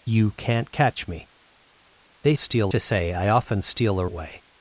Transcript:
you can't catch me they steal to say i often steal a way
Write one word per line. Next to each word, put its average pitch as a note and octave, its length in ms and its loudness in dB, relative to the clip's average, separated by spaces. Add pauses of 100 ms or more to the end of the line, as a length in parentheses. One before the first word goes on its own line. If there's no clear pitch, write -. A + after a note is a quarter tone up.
you A2 260 4
can't A#2 400 -4
catch - 360 0
me D#2+ 220 -12 (920)
they D3+ 120 4
steal G#2 380 0
to F#2+ 120 0
say F2 340 0
i F2+ 140 0
often A2 340 2
steal G2+ 380 0
a F2+ 100 -2
way D#2+ 340 -12 (160)